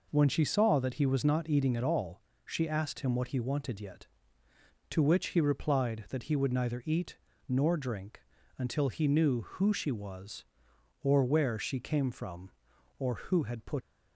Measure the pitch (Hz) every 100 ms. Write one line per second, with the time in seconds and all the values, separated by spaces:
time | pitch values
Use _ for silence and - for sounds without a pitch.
0 | _ 147 147 - 147 - 214 147 127 -
1 | 135 131 147 156 160 147 135 117 127 165
2 | 90 87 _ _ - - 160 156 151 -
3 | 135 123 127 131 120 143 135 101 101 -
4 | - _ _ _ _ _ _ _ _ 170
5 | 143 180 - 175 147 139 - 139 123 110
6 | - 131 - 147 135 127 123 120 156 160
7 | 180 - _ _ - 131 151 170 127 104
8 | 101 - _ _ _ - 147 - 139 -
9 | 147 151 156 120 107 - 202 202 151 110
10 | 101 92 101 - - _ _ _ _ _
11 | 139 139 127 156 139 110 - 127 - 151
12 | 135 - 104 87 92 _ _ _ _ _
13 | 131 117 - 185 110 120 - 135 - _
14 | _